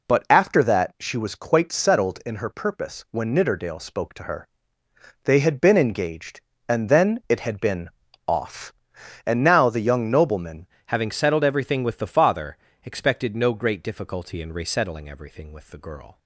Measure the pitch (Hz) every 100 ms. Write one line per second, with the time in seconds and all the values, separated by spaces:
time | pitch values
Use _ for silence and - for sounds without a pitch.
0 | - - _ 160 - 165 113 98 90 _
1 | - 123 107 - - 160 170 - - 156
2 | 95 - 120 110 110 - 107 - 78 -
3 | - 110 113 143 165 92 87 80 - -
4 | 82 - - 76 - _ _ _ _ _
5 | - _ - 139 156 139 175 208 127 104
6 | 87 82 - - _ _ - 117 107 147
7 | 196 226 _ 120 120 101 110 92 87 _
8 | _ _ - 82 - - - _ _ -
9 | - - - 120 151 175 127 113 107 123
10 | 110 131 165 101 85 82 90 _ - 117
11 | 110 - 151 151 143 139 127 135 120 -
12 | 104 - - 80 73 - _ _ - -
13 | 143 127 117 107 120 107 117 98 113 -
14 | 95 92 - 87 80 82 87 - 98 80
15 | 73 71 73 - 78 76 - 73 82 71
16 | 62 _